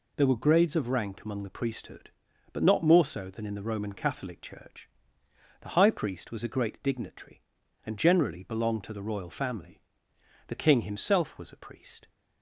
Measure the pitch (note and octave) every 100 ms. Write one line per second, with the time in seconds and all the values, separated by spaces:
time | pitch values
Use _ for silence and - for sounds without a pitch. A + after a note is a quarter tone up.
0 | _ - C3+ A#2+ D3 D#3+ E3+ E3 A#2+ B2+
1 | G2+ F#2+ A2 G2+ G2+ - A#2+ A2 - -
2 | - _ _ _ _ D3+ D#3+ G3+ D#3+ E3+
3 | C#3+ - F#2+ - G#2+ G2+ G#2 A2 G#2 G2+
4 | D3 - F#2 F2 - - - - - _
5 | _ _ _ _ _ _ G2 E3 G#3 A3+
6 | G#2 F#2+ - A2+ A2+ C3 A#2 - C#3 C3
7 | G2+ - - - _ _ _ _ - G#2+
8 | E3 F#3 A#2 E2 F#2 A2+ A2+ A2 - G2+
9 | G2+ G#2 F2+ - C3 A#2 - - _ _
10 | _ _ _ _ - - D#3 C3 G2 G2+
11 | - G3 D#3+ - - - - - - -
12 | _ _ _ _